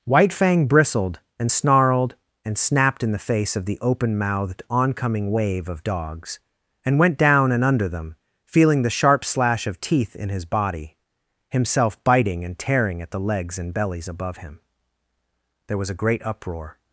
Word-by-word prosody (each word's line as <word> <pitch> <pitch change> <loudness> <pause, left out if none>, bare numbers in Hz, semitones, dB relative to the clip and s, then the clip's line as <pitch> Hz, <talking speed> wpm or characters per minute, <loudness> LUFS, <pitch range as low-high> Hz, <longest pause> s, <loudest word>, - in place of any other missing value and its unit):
White 175 +10 +5
Fang 180 -5 +3
bristled 120 - +3 0.2
and 120 0 -1
snarled 130 -2 +3 0.3
and 110 -1 -5
snapped 135 +3 +2
in 115 - 0
the 105 - -3
face 105 -2 -2
of 100 - -4
the 100 0 -4
open 120 -3 -1
mouthed 100 -2 -3
oncoming 125 -4 -1
wave 100 -5 -2
of 85 -3 -9
dogs, 85 -5 -7 0.5
and 135 +3 +2
went 175 -3 +4
down 140 -3 +5
and 120 +1 +1
under 125 -8 +2
them, 80 -2 -10 0.3
feeling 155 -5 +4
the 120 - +1
sharp 140 +5 +3
slash 120 -4 0
of 100 -4 -7
teeth 135 -10 -1
in 105 - -7
his 95 -3 -6
body, 85 -5 -4 0.5
himself 120 -4 0
biting 110 -9 +3
and 90 0 -10
tearing 110 -10 -1
at 85 - -13
the 100 - -6
legs 95 -3 -4
and 85 0 -8
bellies 95 -6 -4
above 90 +1 -8
him. 85 -2 -17 1.1
There 105 - -4
was 100 0 -5
a 100 - -6
great 110 +5 -1
uproar. 85 -7 -9
110 Hz, 175 wpm, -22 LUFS, 90-130 Hz, 1.1 s, White